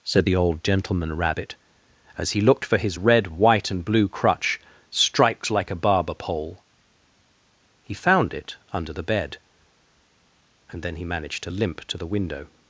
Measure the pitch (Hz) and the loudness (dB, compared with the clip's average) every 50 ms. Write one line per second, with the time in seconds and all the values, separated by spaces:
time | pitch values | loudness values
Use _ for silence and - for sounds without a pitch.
0 | _ - - 98 85 95 92 92 90 87 82 78 - 104 98 95 92 - 95 87 | _ 2 2 2 4 4 2 2 2 2 0 0 0 0 0 0 0 -2 -4 -4
1 | 82 80 78 80 85 82 78 - 95 - - _ _ _ _ _ _ _ _ _ | -2 -4 -4 -2 -2 -2 -2 -4 -8 -10 -16 _ _ _ _ _ _ _ _ _
2 | _ _ - - - - - 104 104 120 135 - - - 113 95 - 101 85 90 | _ _ -8 -6 -6 -4 -2 2 4 4 4 4 2 0 0 2 2 -2 -4 0
3 | 92 113 117 117 95 90 80 82 104 113 113 101 - - 101 90 82 - 107 113 | 4 4 4 4 2 0 0 2 4 4 4 4 0 -4 -6 -4 -2 0 2 2
4 | 104 95 - - - 107 87 - - - - - - - - _ _ _ - - | 2 0 -2 0 2 2 2 2 -2 -4 -4 -6 -10 -20 -20 _ _ _ -2 -2
5 | - - - - 131 117 113 _ - - 110 101 92 - 98 85 - 104 98 92 | -2 0 4 4 4 4 4 _ -4 -2 0 -2 -2 -2 -6 -2 2 4 4 4
6 | 85 82 80 _ - - 87 78 78 80 90 - _ _ _ _ _ _ _ _ | 2 0 -6 _ -6 -4 -4 -4 -4 -8 -10 -16 _ _ _ _ _ _ _ _
7 | _ _ _ _ _ _ _ _ _ _ _ _ _ _ _ _ _ - 104 - | _ _ _ _ _ _ _ _ _ _ _ _ _ _ _ _ _ -12 -12 0
8 | - 175 190 185 120 73 - 73 - - - - _ _ - 92 80 76 76 95 | 2 4 4 4 4 0 -2 -8 -10 -12 -18 -18 _ _ -6 -4 -4 -4 -6 -8
9 | 82 - 110 104 78 67 - - _ _ _ _ _ _ _ _ _ _ _ _ | -4 -2 -2 -2 -2 -4 -10 -16 _ _ _ _ _ _ _ _ _ _ _ _
10 | _ _ _ _ _ _ _ _ _ _ _ _ _ - - 87 82 87 82 82 | _ _ _ _ _ _ _ _ _ _ _ _ _ -14 -12 -8 -6 -6 -6 -6
11 | 90 85 87 85 76 73 - - - - 90 98 110 90 80 - - - - 82 | -6 -4 -4 -4 -6 -8 -10 -10 -8 -8 -2 -2 -2 -2 -2 -8 -12 -12 -10 -8
12 | 85 85 101 104 95 82 73 69 71 - _ _ _ | -6 -4 -2 -2 -2 -2 -6 -10 -12 -16 _ _ _